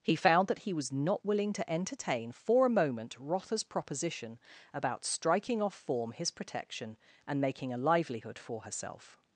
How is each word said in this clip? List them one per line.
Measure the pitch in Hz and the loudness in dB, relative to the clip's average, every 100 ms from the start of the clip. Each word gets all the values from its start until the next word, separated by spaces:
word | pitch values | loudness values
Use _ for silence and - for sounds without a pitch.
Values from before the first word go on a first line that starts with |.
He | - | 2
found | 160 175 170 196 | 4 6 6 4
that | 240 | 0
he | 214 | -2
was | 165 135 | -2 -2
not | 135 151 202 | 0 0 0
willing | 196 208 208 | 0 0 0
to | 202 - | -4 -2
entertain | 165 190 277 - 127 113 | -2 -4 -6 -4 -2 -4
for | - - 240 | -6 2 4
a | 254 | 6
moment | 220 151 113 117 - | 4 4 0 -6 -10
Rotha's | 139 185 - - | -4 -4 -2 -4
proposition | - 175 - - 170 - 113 117 - - - | -2 -6 -4 -4 -4 -4 -10 -14 -18 -20 -12
about | 143 135 120 | -2 -2 -2
striking | - - 160 185 - 233 | -6 -2 2 2 2 0
off | 208 | 0
form | - - 123 113 | -2 -2 -2 -2
his | 214 170 | -4 -6
protection | - - - - - 113 110 _ - - | -6 -8 -8 -8 -10 -10 -12 _ -18 -4
and | 143 | 0
making | 135 - 131 | 0 -2 -6
a | 123 | -2
livelihood | 139 170 156 113 110 110 | 2 2 2 -6 -8 -12
for | - 113 | -10 -10
herself. | 104 - 95 80 - - _ | -8 -10 -10 -12 -18 -20 _